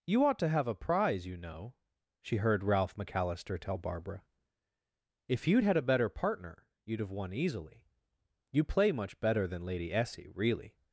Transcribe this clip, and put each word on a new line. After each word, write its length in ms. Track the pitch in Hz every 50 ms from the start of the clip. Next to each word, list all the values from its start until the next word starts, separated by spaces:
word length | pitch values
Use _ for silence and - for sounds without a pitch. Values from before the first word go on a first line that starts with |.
| _
"You 200 | - 196 247 285
ought 140 | 294 254 -
to 100 | 180 156
have 180 | 156 156 131
a 80 | 120 104
prize, 500 | - - - 170 190 214 175 110 92 85
you 120 | 90 90
know," 380 | 87 87 82 80 80 95 123 - _ _ _ _ _ _ _ _ _
she 160 | _ - 120
heard 260 | 104 101 113 107 98 98
Ralph 320 | 101 101 98 95 - -
McAllister 640 | - 98 - - 95 90 90 85 - - - 95 87
tell 180 | - - 95
Barbara. 480 | 90 90 90 87 87 90 - - 98 _ _ _ _ _ _ _ _ _ _ _ _ _ _ _ _ _ _ _ _ _
"If 200 | - 127 - -
you'd 160 | 156 196 254
had 160 | 220 202 185
a 60 | 160
better 260 | 123 123 131 123 120 104
partner 600 | - - - 202 220 - 90 85 - - _ _ _ _ _
you'd 160 | 104 110 107
have 100 | 107 92
won 240 | 98 101 98 90 95
easily. 500 | 120 170 180 127 92 80 - - - _ _ _ _ _ _ _ _ _ _ _ _ _ _
You 140 | - 143 151
play 280 | - - 190 202 214
much 280 | 165 120 101 - - _
better 260 | - 110 110 110 95
than 160 | 87 90 85
Lady 300 | 87 90 90 87 85 85
Essie, 360 | 90 110 120 117 - - - -
really!" 500 | - 90 104 117 113 85 - - _ _ _ _